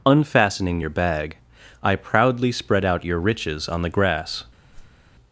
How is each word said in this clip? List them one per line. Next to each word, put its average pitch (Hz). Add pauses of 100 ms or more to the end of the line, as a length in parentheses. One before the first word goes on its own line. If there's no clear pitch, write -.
Unfastening 104
your 80
bag, 78 (440)
I 98
proudly 120
spread 98
out 90
your 85
riches 82
on 85
the 85
grass. 85 (880)